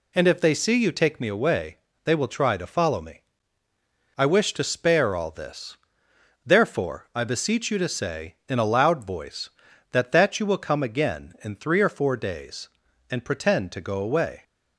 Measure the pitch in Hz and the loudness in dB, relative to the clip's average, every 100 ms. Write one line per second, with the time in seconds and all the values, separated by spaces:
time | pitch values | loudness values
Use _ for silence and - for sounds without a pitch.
0 | _ 180 180 160 165 143 - 240 214 - | _ 2 4 4 2 2 0 2 2 2
1 | 160 - 113 101 147 120 78 - _ _ | 0 0 -4 0 0 0 -4 -14 _ _
2 | - 160 127 - 135 98 87 - 165 107 | -2 0 0 0 0 0 -4 0 0 -2
3 | 80 - _ _ _ _ _ _ _ _ | -8 -18 _ _ _ _ _ _ _ _
4 | _ - 139 190 196 - - - 165 165 | _ 0 2 4 0 -4 -6 0 2 4
5 | 117 90 82 82 67 - - - _ _ | 2 0 -4 -8 -12 -12 -16 -18 _ _
6 | _ _ _ _ 123 196 226 - 85 71 | _ _ _ _ 4 4 4 0 -4 -6
7 | _ 120 117 123 - 226 233 202 175 - | _ -6 -4 -2 -2 -2 -2 -2 -2 -4
8 | 95 80 82 _ _ 127 107 117 151 160 | -6 -6 -10 _ _ 0 2 4 4 2
9 | 98 87 69 - - _ _ - _ 127 | -4 -8 -10 -14 -16 _ _ -20 _ -2
10 | 123 160 202 - 208 190 - 147 131 113 | 4 4 4 0 -2 -2 0 -2 0 0
11 | 143 76 71 - 110 101 147 180 202 - | -2 -2 -10 -12 -10 -8 -2 2 0 0
12 | 139 123 101 80 69 - - _ _ _ | -2 0 -4 -6 -10 -16 -16 _ _ _
13 | _ 123 - 143 208 180 92 98 90 98 | _ -8 -4 -2 0 0 -2 -8 -6 -4
14 | 104 156 117 64 _ _ _ | -2 0 -2 -6 _ _ _